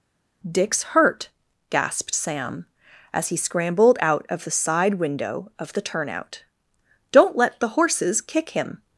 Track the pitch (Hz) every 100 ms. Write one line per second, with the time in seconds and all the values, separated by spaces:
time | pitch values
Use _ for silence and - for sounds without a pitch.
0 | _ _ _ _ 180 185 202 - - 320
1 | 294 - - _ _ _ _ 147 - -
2 | - - - 151 123 - - _ _ -
3 | _ 160 - 170 - 175 170 175 226 -
4 | 160 151 - 180 160 - - 160 190 196
5 | 156 143 104 127 190 - 160 202 - 165
6 | 143 87 - - _ _ _ _ _ _
7 | _ 262 370 277 240 - 226 294 330 -
8 | 175 220 - 311 320 165 135 - _